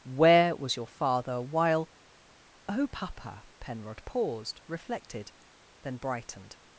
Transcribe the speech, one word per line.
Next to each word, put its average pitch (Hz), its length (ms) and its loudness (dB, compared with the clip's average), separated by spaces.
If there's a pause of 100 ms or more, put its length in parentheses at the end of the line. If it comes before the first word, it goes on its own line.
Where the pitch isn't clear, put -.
"Where 165 520 8
was 135 200 -4
your 117 120 -6
father 127 540 -2
while" 160 480 2 (760)
"Oh 262 200 -2
papa?" - 560 -10 (160)
Penrod 107 460 -10
paused, 131 640 -4
reflected; 165 640 -10 (520)
then 127 140 -8
brightened. 117 600 -8 (240)